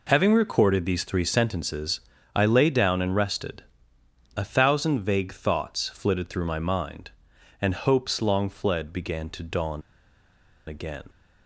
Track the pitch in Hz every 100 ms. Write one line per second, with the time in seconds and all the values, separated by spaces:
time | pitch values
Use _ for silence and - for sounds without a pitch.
0 | - 143 196 226 214 - 101 95 87 90
1 | - 92 85 - 117 87 - 76 78 -
2 | _ _ _ 98 104 120 156 127 98 92
3 | 92 95 98 - - - - _ _ _
4 | _ _ _ - 98 - 131 143 160 135
5 | 95 98 95 - 104 82 - - - -
6 | 101 92 90 92 85 80 82 92 73 -
7 | - _ _ _ - _ 98 87 - 135
8 | 127 - 107 98 101 - 104 85 76 90
9 | 87 80 80 - 85 87 80 76 - _
10 | _ _ _ _ _ _ - 76 80 71
11 | - _ _ _